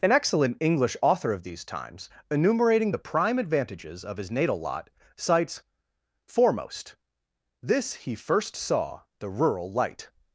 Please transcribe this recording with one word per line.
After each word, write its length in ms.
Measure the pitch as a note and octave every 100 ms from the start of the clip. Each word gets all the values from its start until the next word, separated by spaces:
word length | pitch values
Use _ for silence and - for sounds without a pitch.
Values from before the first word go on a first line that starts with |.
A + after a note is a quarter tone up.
An 80 | F#3
excellent 460 | C#4 - D#3+ C3 -
English 380 | D#3+ E3 B2 -
author 300 | C#3 F3 A#2+
of 120 | G2
these 200 | F2+ E2
times 460 | - D#2 A#1 E2+ - - _
enumerating 600 | D3 F3 A#3 A#3 A3 G#3+
the 100 | C3
prime 380 | - D#3 F#3+ B3
advantages 680 | F3+ D3+ A#2+ F#2 D2+ F2
of 120 | F#2 G2+
his 140 | F#2
natal 280 | A#2+ D#3+ F#2
lot, 300 | D2+ C2 - _ _ -
cites 460 | - E3+ E3+ - _ _ _ _ _ _ _
foremost, 680 | - A#3+ A2 - - - - _ _ _ _ _ _
this 320 | B2 C4 -
he 200 | - -
first 400 | A2 - F#3 -
saw 480 | - - C#3 D2+ - _ _
the 100 | G#2
rural 420 | G2+ D#3 F#2+ F2+
light. 380 | G#2 A2 - - _ _